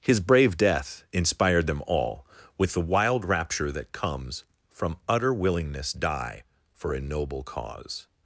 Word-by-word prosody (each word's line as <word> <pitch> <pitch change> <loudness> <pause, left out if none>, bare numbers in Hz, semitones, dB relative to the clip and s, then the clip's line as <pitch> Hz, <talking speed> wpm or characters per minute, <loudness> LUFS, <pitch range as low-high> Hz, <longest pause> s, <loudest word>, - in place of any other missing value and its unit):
His 130 -4 +4
brave 125 0 +6
death - - +1
inspired 85 -1 +3
them 75 -3 -2
all - - -2 0.3
with 95 -2 +1
the 90 - 0
wild 105 +8 +2
rapture 80 -5 0
that 75 - -9
comes 65 -3 -6 0.2
from 85 -2 -5
utter 120 +4 +3
willingness 85 - -1
die - - -4 0.3
for - - -5
a - - -4
noble 70 -1 -5
cause. 60 0 -10
85 Hz, 145 wpm, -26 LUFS, 75-95 Hz, 0.3 s, brave